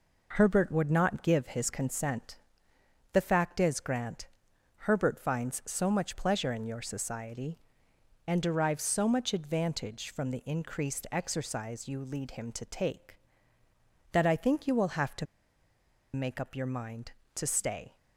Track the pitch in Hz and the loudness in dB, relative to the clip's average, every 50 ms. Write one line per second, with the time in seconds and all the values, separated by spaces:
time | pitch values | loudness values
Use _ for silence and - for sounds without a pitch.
0 | _ _ _ _ _ _ - - 208 202 190 202 175 - 156 160 156 147 156 165 | _ _ _ _ _ _ 4 6 6 8 8 6 4 4 2 2 2 4 4 4
1 | 180 - - 143 - 165 165 147 123 - - 127 117 - - - 135 127 - - | 4 4 0 0 4 4 4 4 4 0 -4 -2 -2 -2 -2 -2 -2 -2 -2 -2
2 | 160 143 127 113 - - - - _ _ _ _ _ _ _ _ _ _ _ _ | -2 -2 -2 -4 -6 -12 -20 -20 _ _ _ _ _ _ _ _ _ _ _ _
3 | _ _ - 190 - - 196 180 175 - - - 185 165 139 - - - 131 120 | _ _ 2 2 4 4 2 2 2 0 2 2 2 2 2 -2 -4 -2 -4 -2
4 | 120 117 - - - - - _ _ _ _ _ _ _ _ _ - - 214 190 | -4 -6 -10 -12 -14 -18 -18 _ _ _ _ _ _ _ _ _ 2 2 2 4
5 | 190 143 - - - 151 131 123 120 127 - - - - - - 180 190 208 202 | 4 2 2 0 -2 -2 0 0 -2 -4 -4 -6 -8 -8 -4 0 0 2 2 2
6 | 175 - - - - 185 202 202 - 135 120 113 110 113 113 120 - - - 98 | 0 -2 -6 -2 0 2 2 2 0 -2 -2 -2 -4 -6 -6 -6 -8 -8 -6 -6
7 | - - 117 113 113 113 117 123 131 151 165 - - _ _ _ _ _ _ _ | -6 -6 -6 -8 -8 -10 -8 -6 -6 -8 -8 -10 -16 _ _ _ _ _ _ _
8 | _ _ - _ _ - 175 175 160 170 160 160 156 156 151 147 - - - - | _ _ -20 _ _ 0 0 2 2 2 2 4 2 2 2 0 -2 -2 0 2
9 | 202 226 240 254 247 - - 180 147 143 160 160 165 170 156 - - 107 - - | 2 4 2 2 2 0 -2 -2 -2 0 0 2 2 0 0 -2 -6 -8 -8 -10
10 | - - - - 139 131 127 127 _ - 151 165 160 - - - 147 139 - - | -12 -10 -6 -4 -2 -2 -2 -4 _ -2 -2 -2 -4 -4 -4 -2 -2 -2 -2 -6
11 | - - - 170 - - - 160 143 - - 117 110 113 120 113 - - 139 135 | -6 -4 -4 -4 -2 -2 -4 -4 -4 -4 -6 -6 -6 -6 -8 -10 -8 -6 -6 -6
12 | 135 131 139 143 135 127 - - 113 117 - - 117 - - - 196 151 - - | -6 -6 -6 -6 -6 -6 -8 -8 -8 -8 -8 -8 -10 -10 -4 -2 -2 -2 -2 -4
13 | _ - - _ _ _ _ _ _ _ _ _ _ _ _ _ _ _ _ _ | _ -20 -20 _ _ _ _ _ _ _ _ _ _ _ _ _ _ _ _ _
14 | _ _ - 170 165 170 165 160 - 247 294 302 - 277 262 240 202 170 - 165 | _ _ 2 4 4 4 2 4 4 2 2 2 2 0 2 2 2 2 2 -2
15 | 143 - - - 151 - _ _ _ _ _ _ _ _ _ _ _ _ _ _ | -2 -2 -2 -8 -8 -8 _ _ _ _ _ _ _ _ _ _ _ _ _ _
16 | _ _ - 135 135 127 123 - 131 - - 135 131 131 127 123 117 113 113 113 | _ _ -4 -4 -4 -4 -4 -6 -8 -6 -4 -4 -2 -2 -2 -4 -6 -8 -10 -10
17 | 117 - - _ _ _ _ - 156 147 - - - 120 104 82 - - _ _ | -12 -14 -16 _ _ _ _ -6 -4 -2 -2 0 0 -2 -4 -4 -10 -14 _ _
18 | _ _ _ | _ _ _